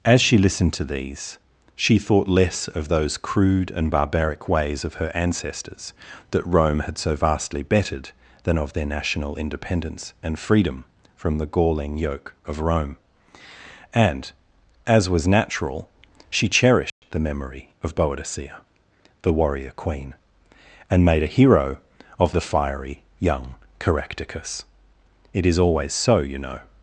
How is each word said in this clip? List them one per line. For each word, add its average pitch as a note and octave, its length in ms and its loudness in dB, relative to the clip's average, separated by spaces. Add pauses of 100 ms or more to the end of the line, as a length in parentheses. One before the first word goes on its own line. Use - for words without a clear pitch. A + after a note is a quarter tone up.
As A#2+ 160 6
she - 200 4
listened F#2+ 340 2
to - 100 -8
these C#2 540 -10 (380)
she - 240 2
thought G2 280 2
less F#2 400 2
of D#2 220 -6
those D#2 280 0
crude F#2+ 540 0
and D#2+ 180 -2
barbaric D2+ 600 -2
ways D2 340 0
of E2 120 -8
her D#2+ 200 -4
ancestors - 760 -6 (380)
that E2 140 -2
Rome D#2+ 360 4
had D#2+ 160 -8
so D#2+ 180 -2
vastly D2+ 480 -2
bettered F2+ 460 -2 (340)
than E2+ 140 0
of D2 160 -4
their D#2 120 -4
national D2 500 -6
independence - 880 -6
and D#2+ 160 -6
freedom E2 480 2 (300)
from D#2 220 -2
the D#2 100 -4
galling D2+ 500 0
yoke D2 380 -6 (100)
of D2+ 160 -8
Rome, D#2 360 -2 (960)
and, E2+ 360 0 (540)
as G#2+ 240 4
was E2+ 180 0
natural, E2+ 640 0 (400)
she - 180 -2
cherished A2+ 640 2
the - 100 -4
memory C#2 520 -6 (100)
of E2 140 -6
Boadicea, C#2 640 -4 (680)
the F2+ 100 2
warrior C#2+ 420 -2
queen, C#2 380 -8 (760)
and F2+ 160 4
made D#2+ 200 4
a D2+ 120 -4
hero D#2+ 420 6 (420)
of F2 160 2
the F2 80 2
fiery C#2 640 -4 (180)
young C2 340 -2 (240)
Caractacus. - 840 -4 (680)
It F2+ 140 0
is E2+ 140 4
always D#2 320 2
so, - 240 2
you C#2 220 -2
know. C2 200 -10 (240)